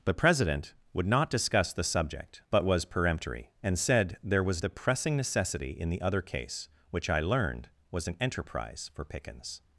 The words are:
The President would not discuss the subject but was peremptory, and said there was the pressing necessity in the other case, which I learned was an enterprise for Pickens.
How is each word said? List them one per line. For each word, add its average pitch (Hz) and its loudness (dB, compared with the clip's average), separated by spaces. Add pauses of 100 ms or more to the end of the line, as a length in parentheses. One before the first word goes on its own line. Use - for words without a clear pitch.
The 95 2
President 113 2 (200)
would 90 0
not 127 2
discuss 110 2
the 87 -2
subject 76 -2
but 101 4
was 90 4
peremptory, 82 0 (100)
and 92 2
said 107 2
there 98 4
was 92 0
the 101 -2
pressing 135 0
necessity 98 -2
in 82 -4
the 85 -2
other 92 0
case, - -10 (220)
which - -4
I 78 2
learned 80 -2 (200)
was - -4
an 85 -6
enterprise 73 -6
for 73 -8
Pickens. - -12 (160)